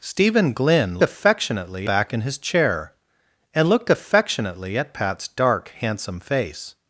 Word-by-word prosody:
Stephen 205 - +3
Glynn 130 - +2
affectionately 100 - +1
back 100 +4 0
in 115 - -2
his 135 +3 -4
chair 135 - 0 0.6
and 155 +1 +3
looked 230 +3 +2
affectionately 110 - +1
at 145 -1 -4
Pat's 95 -4 -4
dark, 125 -2 0
handsome 105 -5 -5
face. 130 +3 -5
125 Hz, 130 wpm, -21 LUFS, -, 0.6 s, Stephen